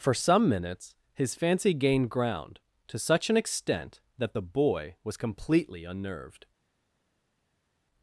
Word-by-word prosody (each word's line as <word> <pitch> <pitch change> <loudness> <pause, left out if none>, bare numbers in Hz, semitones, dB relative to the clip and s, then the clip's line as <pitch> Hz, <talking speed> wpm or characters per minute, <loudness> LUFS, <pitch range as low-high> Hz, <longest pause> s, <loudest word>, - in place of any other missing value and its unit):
For 135 -3 +3
some 175 - +5
minutes 90 -2 -4 0.2
his 135 -5 -2
fancy 185 +3 +2
gained 135 -3 +3
ground 115 -6 -3 0.3
to - - -8
such 165 +5 +3
an 225 - +5
extent 225 -1 -1 0.2
that - - -3
the - - -4
boy 90 -2 -1
was 110 - -6
completely 115 - -1
unnerved. 95 0 -10
130 Hz, 125 wpm, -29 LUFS, -, 0.3 s, some